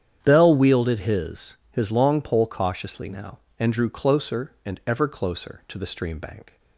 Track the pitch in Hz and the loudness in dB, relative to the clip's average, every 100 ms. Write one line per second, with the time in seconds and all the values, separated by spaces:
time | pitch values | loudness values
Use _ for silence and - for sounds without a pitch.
0 | _ _ 143 151 170 143 135 127 120 113 | _ _ 4 6 6 6 4 4 2 -2
1 | 95 101 80 82 - - _ - 101 110 | 0 -2 -2 -12 -16 -18 _ -4 0 2
2 | 135 151 - 113 113 - 92 98 95 - | 2 2 0 0 0 -2 -4 -4 -12 -12
3 | 95 98 98 - _ _ 117 113 117 - | -12 -12 -14 -18 _ _ 0 2 -2 0
4 | 135 147 - 120 131 _ 104 92 - 117 | 0 0 0 -8 -8 _ -12 -8 -6 -2
5 | 147 - 92 82 - - - 98 92 - | -4 -2 -4 -4 -12 -18 -16 -10 -10 -8
6 | 85 78 - - - _ _ | -8 -8 -12 -16 -20 _ _